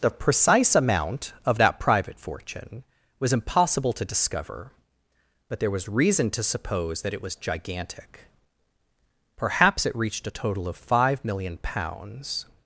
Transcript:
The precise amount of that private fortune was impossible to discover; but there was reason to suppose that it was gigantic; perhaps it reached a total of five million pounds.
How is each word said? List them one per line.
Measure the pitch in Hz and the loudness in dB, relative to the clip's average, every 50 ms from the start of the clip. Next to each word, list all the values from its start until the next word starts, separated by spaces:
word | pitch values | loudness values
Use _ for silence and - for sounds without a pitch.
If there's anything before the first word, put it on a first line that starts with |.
The | - 117 | 2 0
precise | - - - - 135 - - - 185 247 254 - - | 0 2 0 2 2 4 4 6 6 6 4 4 4
amount | 165 131 120 101 85 76 82 110 143 - - - - _ | 4 4 4 2 2 0 -2 -6 -8 -10 -12 -14 -4 _
of | 127 117 110 | 0 4 4
that | 113 95 - - | 4 4 4 2
private | - - 110 101 92 - - | 2 2 2 2 2 -4 -12
fortune | - - - 71 - - - - - - - - 123 - _ _ _ _ _ _ _ | -12 -10 -10 -10 -10 -10 -12 -12 -12 -12 -12 -16 -16 -16 _ _ _ _ _ _ _
was | 135 123 | 0 2
impossible | 127 120 - - - 175 180 170 - 147 127 123 113 | 2 0 0 2 4 4 4 4 2 0 0 0 -2
to | - 104 | -2 -6
discover; | - - - - - - 80 76 - - - - 135 _ _ _ _ _ _ _ _ _ _ _ _ _ _ _ | -4 -2 -2 -2 0 -2 -4 -6 -8 -12 -14 -14 -16 _ _ _ _ _ _ _ _ _ _ _ _ _ _ _
but | _ 120 - | _ -4 -2
there | 117 104 | 0 0
was | 98 95 95 | 0 -2 -4
reason | 107 101 117 151 202 196 - 131 107 | 0 2 4 4 6 4 4 2 0
to | - - | 0 -2
suppose | 110 - - - - - - 90 85 82 82 - - | -4 -4 -4 -4 -4 -4 -4 -2 -2 -4 -6 -6 -6
that | 101 - | -6 -6
it | - | -6
was | - 92 - | -8 -10 -10
gigantic; | _ - - 85 80 - - 90 90 85 - - - - _ - - - _ _ _ _ _ _ _ _ _ _ _ _ _ _ _ _ _ _ _ _ _ _ | _ -6 -6 -6 -4 -6 -8 -6 -6 -8 -8 -10 -16 -16 _ -20 -20 -20 _ _ _ _ _ _ _ _ _ _ _ _ _ _ _ _ _ _ _ _ _ _
perhaps | - 117 113 - - - 104 - - - | -4 -4 -2 4 6 4 4 4 2 -2
it | 110 - | -2 0
reached | 117 113 110 - - - | 0 -2 -2 -2 -6 -8
a | 104 | -8
total | - - - 110 98 98 87 | -8 -4 -4 -4 -4 -2 -6
of | 90 85 | -6 -8
five | - - - 120 120 127 135 139 131 - | -10 -2 2 4 4 4 2 2 -2 -4
million | 113 98 98 95 90 85 | -6 -4 -4 -6 -8 -8
pounds. | - - - - 107 82 85 85 98 98 101 104 131 139 - - - - - - _ _ | -8 -8 -6 -4 -4 -4 -6 -8 -10 -14 -14 -14 -12 -10 -8 -8 -8 -8 -10 -20 _ _